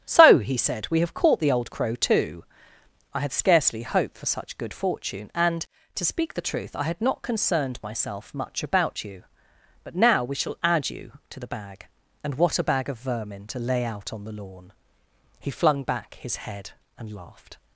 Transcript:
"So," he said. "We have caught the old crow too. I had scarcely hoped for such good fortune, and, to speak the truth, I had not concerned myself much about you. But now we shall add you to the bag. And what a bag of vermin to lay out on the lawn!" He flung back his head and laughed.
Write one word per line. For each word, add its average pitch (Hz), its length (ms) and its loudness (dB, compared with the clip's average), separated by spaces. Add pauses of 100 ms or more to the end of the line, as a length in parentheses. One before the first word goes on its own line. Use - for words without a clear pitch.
"So," 262 340 10
he 120 180 -2
said. 117 320 -2
"We 165 120 2
have 170 120 -2
caught 294 260 4
the 147 120 2
old 123 180 0
crow 117 260 -2
too. 98 480 2 (680)
I 135 60 -4
had 139 120 -2
scarcely 143 520 4
hoped 151 340 0
for - 80 -14
such - 320 -4
good 110 160 -6
fortune, - 600 -4
and, 170 320 0 (260)
to - 100 -4
speak - 300 -2
the - 80 -4
truth, - 340 -6
I 143 80 -2
had 165 160 -2
not 247 220 0
concerned 156 640 -2
myself 107 500 -6
much - 300 -4
about 170 400 0
you. 98 200 -10 (600)
But 139 120 -12
now 190 280 4
we 131 120 -4
shall - 280 -6
add 170 260 2
you 107 300 -12 (100)
to - 100 -14
the 123 80 -8
bag. 101 400 -10 (360)
And 143 120 -2
what 156 220 2
a 160 60 0
bag 135 260 0
of 127 100 -6
vermin 107 480 -6
to 127 120 -8
lay 123 260 0
out 107 260 -6
on 104 120 -8
the 110 80 -8
lawn!" 95 420 -12 (680)
He 139 120 -4
flung 143 320 2
back 120 320 -4
his - 220 -8
head 101 340 -10 (260)
and 110 160 -10
laughed. - 440 -16 (180)